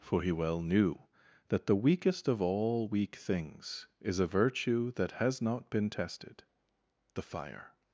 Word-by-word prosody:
For 90 Hz, -, 0 dB
he 90 Hz, 0 st, +1 dB
well 80 Hz, 0 st, -1 dB
knew 90 Hz, +4 st, +3 dB, 0.5 s
that -, -, -1 dB
the 105 Hz, -, +6 dB
weakest 180 Hz, -, +3 dB
of 120 Hz, -7 st, +2 dB
all 110 Hz, +5 st, +1 dB
weak 105 Hz, -1 st, -1 dB
things 85 Hz, -7 st, -5 dB
is 95 Hz, 0 st, -2 dB
a 95 Hz, -, +5 dB
virtue 120 Hz, +5 st, +2 dB
that 95 Hz, -6 st, -2 dB
has 130 Hz, +3 st, 0 dB
not 115 Hz, +1 st, -2 dB
been 105 Hz, -1 st, +1 dB
tested 85 Hz, -5 st, -7 dB, 0.7 s
the -, -, -5 dB
fire. -, -, -11 dB
105 Hz, 160 wpm, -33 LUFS, 90-120 Hz, 0.7 s, the